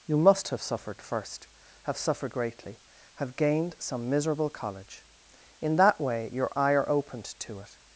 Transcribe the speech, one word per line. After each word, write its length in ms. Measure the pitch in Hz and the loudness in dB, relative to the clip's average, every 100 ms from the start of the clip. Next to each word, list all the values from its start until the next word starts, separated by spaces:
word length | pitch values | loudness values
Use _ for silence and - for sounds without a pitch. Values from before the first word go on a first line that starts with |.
You 120 | - 151 | 0 6
must 320 | 175 196 - | 8 6 0
have 120 | 127 | -6
suffered 400 | - 117 - 98 | -4 -6 -6 -12
first, 460 | - 117 98 - - - - - | -6 -6 -6 -14 -16 -20 -20 -10
have 140 | - 143 | -6 -4
suffered 380 | - 143 131 | -2 -2 -4
greatly, 500 | 127 117 - - 107 - - - | -4 -4 -6 -16 -16 -20 -20 -20
have 220 | - 131 - | -8 -8 0
gained 380 | 147 151 170 - | 2 2 0 -6
some 300 | - 127 120 | -8 -4 0
miserable 400 | 143 151 147 151 | 0 0 0 -2
college. 560 | - 110 95 98 - - - - - - - | -2 -8 -8 -14 -20 -20 -20 -20 -20 -20 -6
In 160 | 156 160 | 0 6
that 220 | 196 - | 6 6
way 300 | 139 117 113 | -2 -2 -4
your 180 | 123 131 139 | -2 -2 2
eye 160 | 139 | 2
are 160 | 143 139 | 2 2
opened 360 | 147 - 120 101 - | 0 -2 -12 -12 -12
to 200 | - 101 | -12 -12
it. 180 | 104 - - | -14 -20 -20